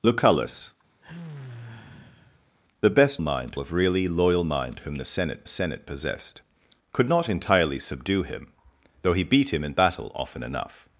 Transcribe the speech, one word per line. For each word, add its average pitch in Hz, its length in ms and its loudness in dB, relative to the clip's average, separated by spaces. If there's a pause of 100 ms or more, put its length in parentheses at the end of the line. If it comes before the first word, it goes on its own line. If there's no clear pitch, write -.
Lucullus, 110 680 2 (2000)
the 107 100 6
best 135 320 4
mind 67 400 -4
of 69 120 -8
really 92 380 2
loyal 87 340 4
mind 67 420 -4
whom 73 100 -8
the 67 100 -8
Senate - 420 -4
Senate - 400 -4
possessed, - 560 -8 (500)
could 123 160 2
not 170 220 0
entirely 85 480 2
subdue 87 460 -2
him, - 240 -10 (560)
though 90 100 4
he 90 80 2
beat 131 320 2
him 76 100 -2
in 73 100 -6
battle 87 420 2
often - 260 -8
enough. - 460 -10 (120)